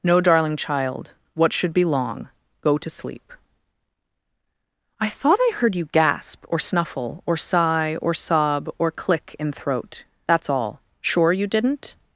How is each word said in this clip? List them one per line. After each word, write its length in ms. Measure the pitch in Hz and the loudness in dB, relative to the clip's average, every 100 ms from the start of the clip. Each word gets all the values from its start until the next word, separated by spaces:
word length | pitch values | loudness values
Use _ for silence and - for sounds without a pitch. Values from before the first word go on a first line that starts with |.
"No, 160 | 175 180 | 4 4
darling 380 | 180 165 156 151 | 6 4 2 -4
child, 560 | - 143 131 127 - _ _ | -4 -2 -2 -6 -12 _ _
what 200 | 160 160 | 0 2
should 200 | - 175 | 2 0
be 120 | 160 | 2
long? 440 | 175 139 120 - - _ _ _ | 2 0 -2 -6 -12 _ _ _
Go 160 | 151 147 | 0 0
to 120 | 160 | -2
sleep." 440 | - 127 - _ - _ _ _ _ _ _ _ _ _ _ _ _ _ _ _ _ | -10 -10 -12 _ -20 _ _ _ _ _ _ _ _ _ _ _ _ _ _ _ _
"I 100 | 214 | -6
thought 300 | - 277 427 | 0 2 4
I 120 | 494 | 2
heard 200 | - 233 | 2 0
you 100 | 180 | 0
gasp, 600 | 160 156 156 - - - - | 0 2 2 0 -10 -18 -4
or 120 | 165 | -4
snuffle, 640 | - 180 170 - 120 151 | 0 -2 -2 -6 -6 -6
or 120 | - 165 | -4 -2
sigh, 600 | - 175 165 160 156 160 | 0 2 2 0 -2 -2
or 120 | 165 | -2
sob, 560 | 165 - 160 151 147 147 - | -4 0 2 2 0 -6 -2
or 140 | 165 | -2
click 440 | - - 165 - - | -2 -2 -2 -2 -6
in 120 | 151 | -6
throat. 540 | 143 - 127 - - - _ - | -4 -4 -4 -4 -18 -20 _ 0
That's 220 | 165 - | 0 2
all. 320 | 135 110 - _ _ | -2 -2 -8 _ _
Sure 300 | - 175 165 | -2 2 2
you 160 | 190 202 | 2 0
didn't?" 480 | 220 247 285 - - _ | 0 0 -4 -8 -16 _